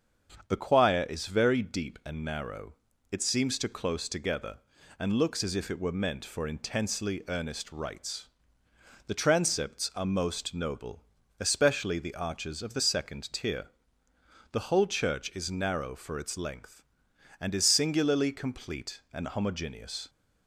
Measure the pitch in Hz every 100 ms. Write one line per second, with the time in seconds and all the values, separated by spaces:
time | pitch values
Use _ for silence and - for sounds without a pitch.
0 | _ _ _ - - 98 - 135 120 90
1 | - 80 - 101 120 127 92 98 76 -
2 | - 78 78 76 65 52 50 - _ _
3 | _ 98 - 123 131 - 117 - 90 82
4 | - 87 87 76 53 52 _ _ - -
5 | 98 110 160 - 98 95 - 85 90 90
6 | 98 67 - - 78 78 - 113 107 -
7 | 104 95 - 90 80 78 - 78 69 50
8 | - - - _ _ _ _ _ - -
9 | - 107 151 165 175 - 71 - - -
10 | 95 95 87 - - 87 82 69 60 -
11 | _ _ _ _ 95 - 143 - 101 85
12 | 82 - 85 80 82 78 113 131 - 95
13 | - 71 - - 120 67 - _ _ _
14 | _ _ _ - _ 117 - 180 196 -
15 | 90 67 - 95 87 92 95 87 65 65
16 | - 76 73 - 80 64 - - _ _
17 | _ _ - - 95 95 - - 151 156
18 | 147 143 139 139 131 127 - 73 - -
19 | _ 78 85 - 101 85 80 58 - -
20 | - _ _ _